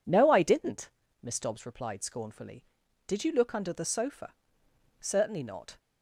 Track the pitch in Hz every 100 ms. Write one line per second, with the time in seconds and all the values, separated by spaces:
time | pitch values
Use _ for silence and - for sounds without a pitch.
0 | - 180 294 240 165 269 - 101 - _
1 | _ _ 117 - 127 107 120 - 120 101
2 | - 123 107 - 104 110 _ _ _ _
3 | - 208 320 302 240 220 180 165 165 -
4 | 262 - - _ _ _ _ _ _ _
5 | - 196 208 202 117 95 - - _ _